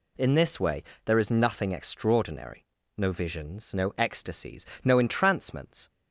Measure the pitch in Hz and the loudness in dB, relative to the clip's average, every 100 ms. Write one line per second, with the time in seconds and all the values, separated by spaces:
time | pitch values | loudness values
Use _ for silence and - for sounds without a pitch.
0 | _ - 131 147 165 - 90 73 - - | _ -2 2 4 2 0 -2 -2 -10 -10
1 | - 113 107 113 120 - 98 87 - - | 2 2 4 2 2 0 -4 -4 -6 -2
2 | 107 117 104 69 60 - _ _ _ - | 2 2 0 -8 -12 -14 _ _ _ -2
3 | 95 90 85 82 76 101 - 95 98 - | -2 0 -4 -4 -8 -8 -6 -2 -2 0
4 | 113 - - - - - - - 127 127 | -2 -2 -6 -6 -8 -10 -14 -4 4 4
5 | 120 - 190 185 - 71 - - - _ | 4 2 2 2 -4 -8 -12 -12 -12 _
6 | _ | _